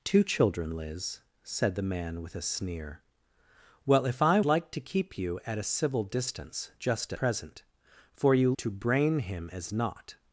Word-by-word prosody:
"Two 200 +1 +6
children, 90 - +2
Liz?" 80 +2 -6 0.2
said 95 - 0
the 100 - -2
man 85 -3 -4
with 85 - -12
a - - -6
sneer. 80 -5 -4 0.8
"Well, 135 -1 +6
if 125 +1 -2
I 160 +7 +7
like 160 +2 +3
to - - -5
keep 190 - -3
you 90 -1 -3
at 110 -1 -4
a 105 - -3
civil 135 - +1
distance 125 +5 -4
just - - -1
present, - - -2 0.5
for 135 -1 +5
you 130 -1 +5
to 115 - -3
brain 135 +10 +2
him 90 - -6
as 90 -1 -7
not." 110 -2 -4
110 Hz, 170 wpm, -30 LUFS, 90-135 Hz, 0.8 s, I